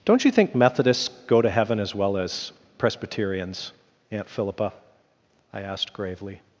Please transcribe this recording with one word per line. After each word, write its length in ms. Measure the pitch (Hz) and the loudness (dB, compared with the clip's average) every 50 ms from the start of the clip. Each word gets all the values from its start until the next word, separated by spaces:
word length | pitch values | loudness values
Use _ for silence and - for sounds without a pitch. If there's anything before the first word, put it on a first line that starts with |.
| _ | _
"Don't 220 | - 220 254 - | 4 2 4 4
you 60 | 277 | 4
think 240 | - - 202 - - | 4 4 2 4 4
Methodists 540 | 123 120 127 - - 127 127 123 - - - - - - | 4 4 4 4 4 2 2 2 2 -2 -8 -8 -14 0
go 140 | - 117 113 | 4 4 4
to 80 | 117 110 | 4 4
heaven 300 | 92 113 110 104 117 107 | 2 2 0 2 0 -2
as 140 | 101 95 - | -2 -4 -2
well 240 | 101 98 98 98 | -2 -2 0 0
as 340 | 95 90 90 - - - - - _ _ _ _ | -2 -4 -4 -6 -10 -12 -14 -16 _ _ _ _
Presbyterians, 920 | - - 113 - - 110 104 - 113 107 98 95 92 90 92 92 - - - _ _ _ _ _ _ _ _ | -2 -2 -2 -2 -4 -12 -10 -6 -4 -4 -4 -4 -6 -6 -8 -10 -12 -14 -16 _ _ _ _ _ _ _ _
Aunt 180 | 110 104 101 - | -8 -8 -8 -8
Philippa?" 440 | - - 104 98 95 - 107 98 - - _ _ _ _ _ _ _ _ _ _ _ _ _ _ - | -6 -4 -4 -4 -2 -4 -4 -4 -4 -10 _ _ _ _ _ _ _ _ _ _ _ _ _ _ -14
I 80 | 104 | -12
asked 320 | 98 98 98 92 - - _ | -10 -10 -8 -8 -8 -10 _
gravely. 480 | - 101 92 92 90 101 98 98 - _ _ _ _ | -8 -8 -8 -8 -10 -12 -14 -14 -16 _ _ _ _